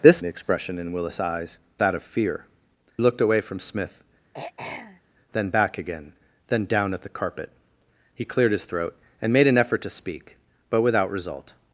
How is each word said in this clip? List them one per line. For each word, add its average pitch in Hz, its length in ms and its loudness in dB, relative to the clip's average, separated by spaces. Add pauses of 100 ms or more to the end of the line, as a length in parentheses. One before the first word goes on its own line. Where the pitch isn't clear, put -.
This 170 200 8
the 87 60 0
expression 87 500 -4
in 85 140 -6
Willis' 87 280 -6
eyes 85 380 -6 (200)
that 95 160 2
of 82 100 -6
fear. 101 420 -4 (520)
Looked 120 220 2
away 110 200 4
from 98 180 -10
Smith, - 440 -8 (1300)
then 101 160 -2
back 101 300 0
again, 80 320 -10 (380)
then 110 160 0
down 101 280 0
at 92 80 -8
the - 80 -16
carpet. - 400 -8 (640)
He 120 120 -8
cleared 123 260 2
his 101 140 -2
throat, 85 300 -6 (260)
and 113 120 0
made 139 140 6
an 127 100 6
effort 120 240 2
to 101 80 -10
speak; - 480 -12 (320)
but 113 120 2
without 110 280 2
result. 85 460 -8 (180)